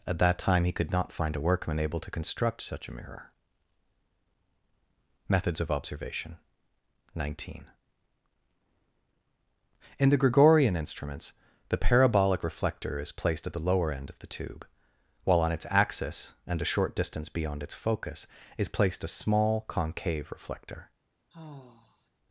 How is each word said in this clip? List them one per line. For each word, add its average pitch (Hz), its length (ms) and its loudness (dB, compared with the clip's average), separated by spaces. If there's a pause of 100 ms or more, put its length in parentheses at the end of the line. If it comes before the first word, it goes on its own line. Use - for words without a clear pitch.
At 87 120 -2
that 90 200 4
time 90 240 4
he 87 80 2
could 80 200 -2
not 90 200 0
find 78 240 -2
a 73 60 -2
workman 80 380 0
able 78 200 -2
to - 120 -10
construct - 500 -4
such - 260 -6
a - 60 -12
mirror. - 380 -14 (2000)
METHODS 90 320 0
OF 78 100 -2
OBSERVATION 73 680 -4 (760)
nineteen - 520 -6 (2250)
In 139 100 6
the 139 80 6
Gregorian 135 580 6
instruments 73 580 -6 (360)
the - 80 0
parabolic 107 680 6
reflector 80 560 -2
is 73 140 -6
placed - 320 -2
at 90 80 -4
the - 60 -6
lower 85 340 2
end 69 160 -6
of - 120 -16
the - 60 -14
tube, - 380 -8 (600)
while 90 160 6
on 82 120 2
its - 160 -4
axis - 640 0 (140)
and 87 160 -2
a - 80 -2
short 90 240 0
distance 78 340 -2
beyond 73 340 -4
its 73 120 -8
focus - 520 -4 (320)
is 104 100 0
placed - 340 0
a - 60 -4
small 107 540 2
concave 80 680 -4
reflector. - 600 -12 (1400)